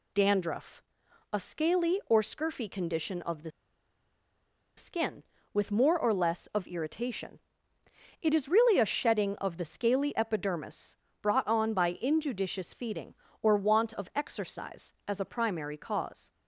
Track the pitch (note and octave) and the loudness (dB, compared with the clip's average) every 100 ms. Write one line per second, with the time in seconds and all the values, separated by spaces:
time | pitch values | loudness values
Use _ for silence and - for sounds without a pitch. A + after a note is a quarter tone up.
0 | _ G3+ G3 G3+ E3 C3+ - - _ _ | _ 0 2 2 0 -6 -10 -20 _ _
1 | _ _ _ G#3 - - D#4+ F4+ E4+ F#4+ | _ _ _ -4 -4 0 2 2 2 0
2 | - A3 G#3+ - D#4+ - G#3+ F#3+ E3+ D#3+ | 4 4 4 -2 -4 -4 -6 -4 -2 -2
3 | - F3+ E3+ D#3 D#3+ _ _ _ _ _ | -2 -4 -4 -6 -8 _ _ _ _ _
4 | _ _ _ _ _ _ _ - - E4+ | _ _ _ _ _ _ _ -10 -6 -2
5 | A3+ A#2 - _ _ G#3 G3+ G#3 C#4 F4 | -4 -4 -20 _ _ -2 0 4 4 4
6 | A#3 G3 E3+ E3+ - G#3+ - F3 D#3 - | 2 2 0 0 -4 -4 -4 -6 -6 -4
7 | B3 - - - _ _ _ _ _ _ | -6 -4 -10 -14 _ _ _ _ _ _
8 | - _ D#4+ D4+ C4+ F#4 B4 F4 G#3+ - | -20 _ 0 0 4 4 6 6 4 2
9 | A#3 G#3+ G3+ G3+ F#3+ E3 E3 - A#3 C4 | 2 2 0 0 -4 -2 -4 0 2 2
10 | C#4+ - A3+ G#3 G3 E3+ A#2 - - - | 0 -2 -2 -2 -2 -4 -4 -6 -8 -10
11 | _ _ - A3 - A3+ A3 G3 F3 F3 | _ _ 0 0 2 0 2 2 0 0
12 | C4+ D#4 D4+ F#3+ F#3+ - F3 - A#3 E3+ | 0 2 0 -2 -4 -4 -6 -6 -6 -6
13 | B2 - _ _ A3 G#3 G3 G#3+ A3+ - | -8 -18 _ _ 2 4 4 4 2 -4
14 | F#3 - D4 - F3+ - - - - _ | -4 -4 -4 -6 -6 -6 -8 -10 -12 _
15 | - G3 F#3+ - A3+ F3 D3 D3+ - G3+ | -4 -2 -2 -2 -2 -2 -6 -8 -4 -2
16 | - - - _ | -2 -8 -12 _